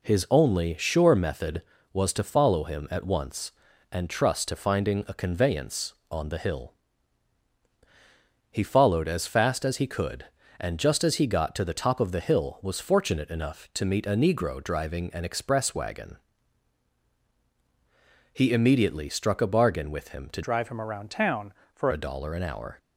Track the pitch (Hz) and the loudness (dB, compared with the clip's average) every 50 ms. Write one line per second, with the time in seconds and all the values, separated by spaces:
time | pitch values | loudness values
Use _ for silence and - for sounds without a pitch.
0 | _ - 107 98 - _ 127 147 165 120 98 87 85 82 80 - - - - 165 | _ 2 2 2 4 _ 4 6 6 6 4 2 0 0 -2 -2 -4 0 2 6
1 | 175 170 143 98 87 78 71 - 85 80 78 - _ _ _ _ _ _ _ 95 | 6 6 6 6 2 0 -2 -4 -6 -6 -6 -8 _ _ _ _ _ _ _ 0
2 | 95 92 - - 101 - - 147 147 127 92 80 73 78 76 73 73 - 90 90 | 0 0 0 -2 -4 0 2 4 4 4 4 2 0 -4 -6 -8 -6 -6 -6 -6
3 | - 92 95 80 69 67 - - - - _ _ _ _ _ _ _ _ - 92 | -2 -2 -2 -2 -2 -6 -8 -10 -12 -12 _ _ _ _ _ _ _ _ -6 -6
4 | 87 82 - - 143 107 76 - - - 82 - - 101 98 98 101 104 101 101 | -4 -4 -2 0 2 2 2 0 -4 -6 -6 -4 0 0 0 2 2 0 0 -2
5 | 101 - 98 - - 92 87 87 123 143 - 73 64 - - - - - _ _ | -4 -6 -8 -6 -4 -4 0 2 2 2 2 -2 -6 -8 -8 -8 -8 -8 _ _
6 | _ _ - 80 76 76 80 82 - 98 82 65 64 - _ _ _ _ _ _ | _ _ -8 -6 -6 -6 -6 -4 -4 -4 -4 -4 -10 -14 _ _ _ _ _ _
7 | _ _ _ _ _ _ _ _ _ _ _ _ _ _ _ _ _ _ _ _ | _ _ _ _ _ _ _ _ _ _ _ _ _ _ _ _ _ _ _ _
8 | _ _ _ _ _ _ _ _ _ _ - 113 98 - - 131 139 113 87 82 | _ _ _ _ _ _ _ _ _ _ -4 -4 -4 4 6 6 6 8 4 2
9 | 80 80 82 85 - - - 113 110 131 127 - - 131 - - 143 123 - - | 0 -2 -4 -4 -6 0 2 2 4 4 0 0 -2 -4 -2 -2 -4 -4 -2 -4
10 | 85 67 - - - - _ _ _ _ - - - 87 85 82 - 147 147 - | -4 -4 -4 -10 -16 -20 _ _ _ _ -14 -8 -6 -6 -4 2 2 2 2 2
11 | - 165 143 - 151 120 92 85 78 - - - 98 85 85 - - 127 127 - | 0 0 2 0 0 0 2 0 0 0 -2 -4 -4 -2 -4 -2 -2 -2 0 0
12 | 120 90 90 87 - - 160 104 73 67 - - - 95 92 - - - 185 202 | 0 0 0 -4 0 2 2 2 2 -2 -8 -8 -8 -6 -6 -6 0 2 2 2
13 | - - 90 76 76 - 98 80 76 73 76 - - _ _ - 107 95 95 104 | 2 0 -4 -4 -4 -6 -6 -6 -6 -6 -8 -12 -20 _ _ -4 0 0 0 0
14 | - 101 101 107 143 185 180 123 87 73 65 67 - - 87 78 80 80 85 87 | 0 0 0 2 4 2 2 0 -2 -4 -6 -6 -6 -4 -4 -2 -2 -4 -4 -4
15 | 87 - - 87 85 - - - - - 139 135 - - - - 62 52 52 - | -6 -6 -6 -6 -8 -6 -8 -8 -2 0 0 0 0 -2 -4 -4 -6 -6 -8 -12
16 | - - - _ _ _ _ _ _ _ _ _ _ _ _ _ _ _ _ _ | -14 -14 -16 _ _ _ _ _ _ _ _ _ _ _ _ _ _ _ _ _
17 | _ _ _ _ _ _ _ _ _ _ _ _ _ _ _ _ _ _ _ _ | _ _ _ _ _ _ _ _ _ _ _ _ _ _ _ _ _ _ _ _
18 | _ _ _ _ _ _ _ - 131 117 117 117 117 123 139 127 104 85 67 76 | _ _ _ _ _ _ _ 2 4 4 6 6 6 6 6 6 4 2 0 -4
19 | 76 73 - - - 107 98 - 117 95 101 110 123 117 87 87 73 73 76 73 | -8 -6 -8 -2 0 0 2 2 0 2 4 4 4 4 4 0 -6 -4 -6 -8
20 | - - - 65 67 71 - - - - 117 117 117 - 117 110 110 110 107 101 | -8 -10 -12 -12 -12 -10 -10 -8 -4 -4 -4 -4 -4 -6 -8 -8 -8 -8 -8 -10
21 | 101 104 - - 214 190 135 107 104 104 - _ _ _ _ _ - 135 - 80 | -10 -12 -4 -2 0 0 0 -2 -6 -12 -20 _ _ _ _ _ 0 0 0 0
22 | - 69 67 67 69 76 82 87 92 80 60 52 58 57 - - _ _ _ | -4 -6 -6 -6 -6 -6 -4 -4 -4 -4 -6 -8 -10 -12 -14 -16 _ _ _